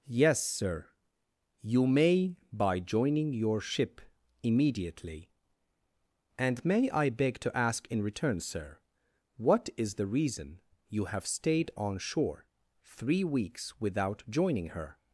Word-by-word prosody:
"Yes, 140 +4 +5
sir, 90 -7 -2 0.7
you 125 +4 +3
may 175 +7 +5 0.2
by 100 -4 +1
joining 140 +11 +1
your 110 -2 0
ship - - -2 0.4
immediately. 90 - 0 1.1
And 125 -1 0
may 220 +9 +4
I 150 - +2
beg 125 -3 -1
to - - -3
ask 115 -2 +1
in 115 -2 -2
return, 105 - -1
sir, - - -8 0.6
what - - +3
is 110 -3 -3
the 105 - -2
reason 100 - -2 0.3
you 105 -2 -3
have 95 -1 -6
stayed 160 +9 +1
on 100 -2 -3
shore - - -2 0.4
three 175 +7 -1
weeks 130 - -3
without 100 -1 -2
joining 135 - 0
her?" 80 -2 -10
115 Hz, 125 wpm, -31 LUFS, 95-145 Hz, 1.1 s, Yes